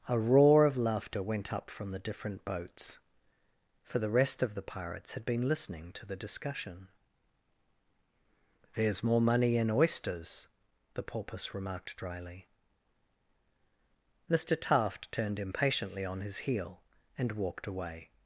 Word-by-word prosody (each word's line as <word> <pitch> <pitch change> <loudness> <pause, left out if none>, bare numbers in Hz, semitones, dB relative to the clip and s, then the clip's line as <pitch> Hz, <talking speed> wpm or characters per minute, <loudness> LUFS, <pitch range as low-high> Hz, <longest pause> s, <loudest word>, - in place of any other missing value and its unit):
A 120 - +3
roar 140 +6 +9
of 140 -3 +2
laughter 110 -3 -1
went 100 0 -3
up - - -5
from 100 -2 -8
the 95 - -6
different 105 -1 -7
boats, 90 -2 -7 0.9
for 125 - -2
the 110 -2 -1
rest 125 +4 +3
of 115 -5 0
the - - -6
pirates - - -8
had - - -8
been 120 +1 0
listening 90 - -2
to 110 - -12
the 100 - -6
discussion. 100 -3 -6 1.9
"There's 110 -3 +1
more 115 0 +4
money 120 0 +4
in 115 -1 +2
oysters," 110 - +1 0.5
the - - -4
Porpoise - - -6
remarked 95 -2 -7
dryly. 90 0 -10 1.8
Mister - - +3
Taft - - +1
turned 105 -3 -2
impatiently 100 -1 0
on 95 0 -5
his 100 0 -5
heel 110 - -4 0.3
and 120 -4 -2
walked 100 -3 -5
away. 85 -4 -7
105 Hz, 135 wpm, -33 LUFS, 95-120 Hz, 1.9 s, roar